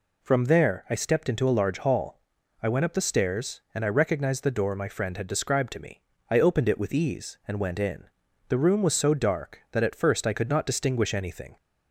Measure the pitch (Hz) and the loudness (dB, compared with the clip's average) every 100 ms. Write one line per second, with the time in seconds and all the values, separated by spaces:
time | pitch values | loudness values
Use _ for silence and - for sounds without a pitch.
0 | _ _ - 127 123 165 135 92 - 120 | _ _ 0 2 4 4 4 0 -6 -6
1 | - 156 - 113 131 117 98 92 139 120 | 0 0 0 0 0 2 0 0 0 0
2 | - - _ _ _ _ 113 123 165 - | -2 -12 _ _ _ _ -2 0 0 -2
3 | - 123 92 98 131 - _ 110 110 113 | 0 0 0 -2 -6 -12 _ -4 0 2
4 | 156 151 135 131 139 113 98 98 98 - | 2 0 -2 -2 -2 0 -2 -2 -8 -6
5 | 95 92 95 98 - 139 127 - 73 - | -6 -6 -4 -6 -2 -2 -2 -8 -14 -18
6 | _ _ _ 120 160 160 110 101 101 139 | _ _ _ 2 4 4 0 0 -2 0
7 | 165 - - - - 101 95 90 101 78 | -2 -4 -10 -14 -8 -4 -2 -2 -4 -4
8 | - _ _ _ _ 123 156 208 180 - | -16 _ _ _ _ 2 4 4 2 2
9 | 147 147 107 85 69 - _ 117 113 - | 2 2 0 -2 -8 -20 _ 0 0 2
10 | 165 123 113 104 117 151 - - 135 127 | 2 2 -2 -2 0 0 -2 -2 -2 0
11 | 107 101 92 - 62 - _ _ _ | 0 -2 -6 -10 -18 -20 _ _ _